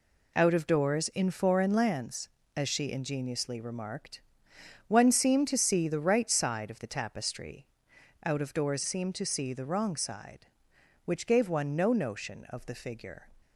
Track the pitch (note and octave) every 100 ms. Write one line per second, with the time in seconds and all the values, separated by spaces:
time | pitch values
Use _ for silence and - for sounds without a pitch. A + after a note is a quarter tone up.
0 | _ _ _ - E3+ E3+ D#3 D#3+ C#3 D3+
1 | - - F#3 - F#3+ F#3 F#3+ G#3+ A#3 D3
2 | A#2 - - _ _ - C#3 - C#3+ C3+
3 | B2+ C#3 B2+ A#2+ - A#2+ A#2 A#2 G#2+ C3
4 | - - _ _ _ - - - _ A3
5 | B3+ A#3+ C4 C4+ D4 B3+ - F#3 D#3+ D3+
6 | D#3 A3 A3+ - C3 A2+ G#2+ A2 A#2 C#3+
7 | A2 G#2+ - - D#2+ - _ _ _ -
8 | - _ E3+ D3 C#3+ E3 C#3+ C#3 - F#3
9 | F#3 F#3 F#3+ - C3 C3 C3 F#3+ A3 D#3
10 | - G#2 - - _ _ _ _ _ _
11 | - F3 - A#3 G3 D#3+ C#3+ D3 G3 B3
12 | C3 G2+ - G2+ - B2 - A#2+ B2+ A2+
13 | G2 - - - _